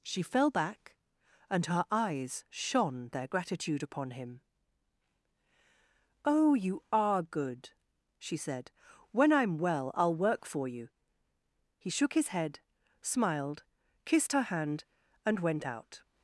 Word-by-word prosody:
She 180 - -3
fell 260 - +4
back 285 - -3 0.5
and 185 -4 +1
her 175 0 +1
eyes 150 - -1
shone 135 - 0
their 130 +1 -6
gratitude 170 -3 -2
upon 140 -3 -7
him. 125 0 -12 1.8
"Oh, 300 0 +6
you 190 -7 0
are 210 -3 +4
good!" 130 -6 -6 0.5
she 165 - -5
said. 140 -5 -7 0.4
"When 285 +7 +7
I'm 235 - +4
well 155 -6 0
I'll 170 -1 +3
work 205 +7 +1
for 140 -4 -4
you!" 120 -2 -10 0.9
He 185 - -7
shook 285 - +2
his 315 -2 +3
head, 160 - -4 0.4
smiled, 155 - 0 0.4
kissed 320 -3 +4
her 275 -5 +2
hand, 150 -2 -2 0.4
and 215 -2 +2
went 160 -4 -1
out. 120 -5 -9
170 Hz, 130 wpm, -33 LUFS, 140-220 Hz, 1.8 s, When